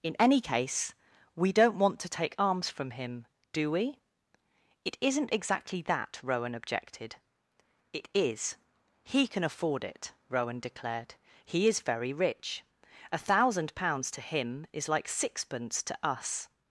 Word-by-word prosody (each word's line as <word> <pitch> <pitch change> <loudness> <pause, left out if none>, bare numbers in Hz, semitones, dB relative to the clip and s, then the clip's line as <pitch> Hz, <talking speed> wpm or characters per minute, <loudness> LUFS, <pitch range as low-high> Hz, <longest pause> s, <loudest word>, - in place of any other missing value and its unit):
"In 165 -1 -3
any 255 +4 +8
case, 130 - 0 0.4
we 185 +3 +3
don't 220 +1 +7
want 200 0 +4
to 185 - -6
take 165 -2 -2
arms 185 -3 +3
from 135 -3 -6
him, 120 -1 -8 0.3
do 155 -1 +1
we?" 230 - 0 0.8
"It - - -3
isn't 275 -1 +2
exactly 190 -3 0
that," 175 0 -1
Rowan 120 -2 -1
objected. 115 - -6 0.8
"It - - -6
is." 405 +1 +1 0.5
"He 270 0 +4
can 195 -5 -3
afford 155 -3 -1
it," - - -9 0.2
Rowan 125 -1 -1
declared. 120 -1 -7 0.3
"He 180 +5 +3
is 225 - +5
very 120 +3 -1
rich. 180 +6 -1 0.5
A - - +1
thousand 200 -11 +3
pounds 135 -3 0
to - - -8
him 140 -1 -3
is 155 0 -4
like 155 -1 +1
sixpence 120 -2 -2
to - - -5
us." - - -2
160 Hz, 145 wpm, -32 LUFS, 125-200 Hz, 0.8 s, any